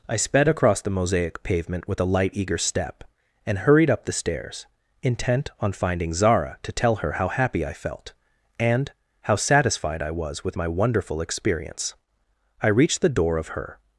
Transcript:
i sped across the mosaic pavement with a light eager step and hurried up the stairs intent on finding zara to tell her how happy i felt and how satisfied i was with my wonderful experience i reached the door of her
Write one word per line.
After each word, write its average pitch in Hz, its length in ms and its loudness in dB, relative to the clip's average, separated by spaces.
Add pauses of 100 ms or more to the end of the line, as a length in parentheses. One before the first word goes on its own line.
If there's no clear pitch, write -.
i 117 100 -4
sped 143 300 2
across 139 340 4
the - 80 -4
mosaic 90 540 0
pavement 87 440 -2
with 98 120 -4
a 92 60 2
light 92 280 2
eager 92 240 -2
step - 460 -4 (420)
and 104 140 -2
hurried 151 300 6
up - 160 0
the - 60 -4
stairs - 540 -6 (360)
intent 127 580 0
on 104 140 0
finding 87 400 -2
zara 90 500 2
to - 80 -8
tell 117 260 0
her 73 160 -4
how 90 160 -2
happy 107 360 -2
i 71 80 -8
felt - 400 -12 (460)
and 117 320 0 (320)
how 110 120 2
satisfied 98 680 0
i 78 100 -4
was 78 320 -6
with - 140 -6
my 85 120 -2
wonderful 90 520 0
experience - 760 -4 (680)
i 113 60 2
reached 120 340 2
the 180 80 4
door 82 260 0
of 80 120 -4
her - 320 -10 (180)